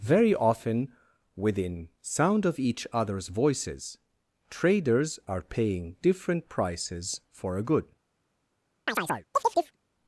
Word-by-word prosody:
Very 195 - +6
often 115 -1 +1 0.5
within 90 -4 -2
sound 165 - +3
of 170 -4 +1
each 130 -3 -1
other's 105 -5 -2
voices 130 - -1 0.5
traders 155 - +3
are 95 -2 -4
paying 90 -7 -2
different 180 -2 +1
prices 90 -2 -3
for 95 0 -5
a - - -2
good. 150 +7 +1
115 Hz, 95 wpm, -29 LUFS, 95-155 Hz, 0.5 s, Very